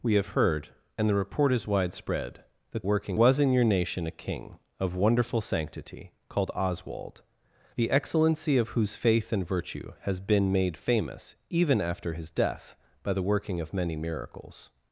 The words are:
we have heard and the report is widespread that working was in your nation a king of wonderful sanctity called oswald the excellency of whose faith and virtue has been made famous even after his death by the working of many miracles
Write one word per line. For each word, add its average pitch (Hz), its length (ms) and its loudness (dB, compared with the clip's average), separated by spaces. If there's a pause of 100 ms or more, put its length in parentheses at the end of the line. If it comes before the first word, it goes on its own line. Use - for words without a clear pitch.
we 113 120 2
have 101 140 2
heard 85 400 2 (280)
and 107 100 2
the 104 80 4
report 127 380 2
is 120 140 -2
widespread 90 760 -2 (280)
that 110 140 -6
working 98 380 0
was 120 240 6
in 139 140 2
your 127 120 4
nation 92 440 2
a - 100 -8
king 64 400 -8 (220)
of 92 160 -2
wonderful 117 460 2
sanctity 80 720 -6 (160)
called 98 280 -2
oswald 71 680 -6 (540)
the 117 160 0
excellency 156 680 2
of 113 120 2
whose 110 260 0
faith 113 360 2
and 95 160 0
virtue - 540 -6
has 95 180 -2
been 98 320 2
made 95 240 2
famous 95 600 -2 (160)
even 156 280 2
after 85 340 -2
his 80 180 -8
death - 440 -2 (280)
by 98 100 -2
the 95 80 0
working 98 380 -2
of 80 140 -6
many 87 220 -2
miracles - 760 -8 (200)